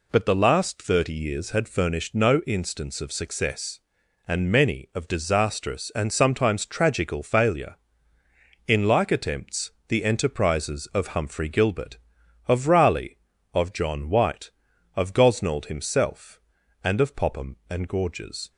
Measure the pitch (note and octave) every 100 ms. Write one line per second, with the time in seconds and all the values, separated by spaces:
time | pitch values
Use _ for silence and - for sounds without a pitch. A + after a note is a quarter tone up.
0 | _ A2+ G2+ F#2+ G#2+ E3 F#3 - - F2+
1 | D#2+ D#2 D#2 C#2+ E2+ G#2+ A2+ - F2 E2
2 | - G#2+ A2 C#3+ - G2+ F2 - D2 -
3 | D2+ - E2 - D#2 C#2 - - _ _
4 | _ _ - F2 F2+ A#2 C#3 C2+ C2+ F#2
5 | E2+ F2 D#2+ G2 G#2+ - - B1+ - -
6 | G#2+ - C3 C3 A#2+ G#2 - - E3 -
7 | D#2+ D2+ - A2 A#2 D2+ B1+ - _ _
8 | _ _ _ _ _ _ - A2 G#2 C3+
9 | G3 D#3 - C#2 - - - _ _ A2+
10 | G#2+ A2+ C#3 - F#2+ D#2+ - D2 - G2+
11 | F2+ E2+ D2 - D#2 F2 A2 D2 - -
12 | _ _ _ _ - B2 C#3 F3 C#3 D2+
13 | B1+ _ _ _ _ F2+ F2+ - D#2+ D2
14 | D2 G#2+ G2 - - _ _ _ _ -
15 | F#2+ F#2 B2+ A#2 F#2 D2 - D2+ - C#3
16 | A2+ - - - _ _ _ _ F#2+ G#2
17 | C#3 - D#2+ - C2+ C2 _ F2 F2+ F#2+
18 | F#2 - G#1+ - -